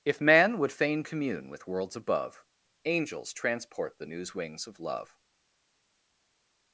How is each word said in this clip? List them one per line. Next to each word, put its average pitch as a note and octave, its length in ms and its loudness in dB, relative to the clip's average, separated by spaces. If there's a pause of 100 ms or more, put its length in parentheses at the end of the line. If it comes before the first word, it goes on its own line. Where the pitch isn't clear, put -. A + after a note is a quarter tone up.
If - 160 0
man E3 380 8
would C#3 140 2
fain D3+ 320 0
commune A#2 480 -4
with D2 160 -14
worlds F#2 280 -4
above, E2 480 -2 (420)
Angels D3+ 480 -4
transport A#2 680 -4
the D2 80 -8
news F2 280 -8
wings E2 320 -6
of G#2 140 -18
love. C#2+ 380 -6 (1600)